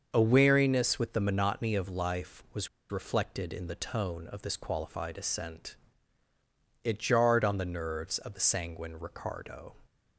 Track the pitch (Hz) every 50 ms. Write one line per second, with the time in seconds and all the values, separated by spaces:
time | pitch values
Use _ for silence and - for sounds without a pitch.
0 | _ _ - 104 113 110 123 135 139 139 139 139 139 135 131 127 117 - - -
1 | 117 - - 110 101 101 98 98 98 101 - - 117 113 107 98 90 98 90 92
2 | 87 90 90 90 87 - - - - - - 107 - - _ _ _ _ 101 92
3 | - - - 110 101 - _ - 92 87 90 90 90 85 87 - - - - 113
4 | 101 90 85 85 82 - - - - 104 - - - - 92 78 80 - - 87
5 | 85 82 82 - - - - - 87 82 80 82 _ - - _ _ _ _ _
6 | _ _ _ _ _ _ _ _ _ _ _ _ _ _ _ _ _ 117 107 -
7 | - - 123 117 120 117 117 117 110 104 101 98 92 90 87 87 82 80 80 78
8 | 82 - - - - - 104 - - - - 92 85 85 82 80 82 82 82 80
9 | 80 82 _ - - - - 82 - - 73 71 - - - - - _ _ _
10 | _ _ _